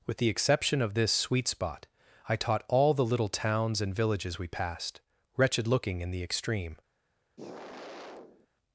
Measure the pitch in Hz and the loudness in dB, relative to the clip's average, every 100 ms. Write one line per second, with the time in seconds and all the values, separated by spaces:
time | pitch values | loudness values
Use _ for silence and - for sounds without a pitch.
0 | - 110 117 101 - 147 - 143 113 107 | -4 2 2 2 4 4 4 0 2 2
1 | 110 - - 127 123 - 85 73 - _ | 2 0 0 0 0 -4 -6 -6 -16 _
2 | _ - - 113 - 107 - 127 147 139 | _ -20 -4 -2 0 0 2 4 4 4
3 | 117 120 107 - 110 110 113 107 101 95 | 2 2 0 0 0 2 2 0 0 2
4 | 110 101 92 87 87 - 87 85 - - | 2 2 -2 -6 -6 -4 -4 -4 -10 -12
5 | _ _ _ - 131 - 113 127 - 90 | _ _ _ 2 2 2 2 2 2 -4
6 | 87 90 90 - - 110 82 76 _ _ | -4 -4 -4 -4 -2 -2 -4 -10 _ _
7 | _ _ _ - - - - - - - | _ _ _ -18 -14 -14 -14 -14 -14 -14
8 | - - - - _ _ _ | -14 -16 -18 -20 _ _ _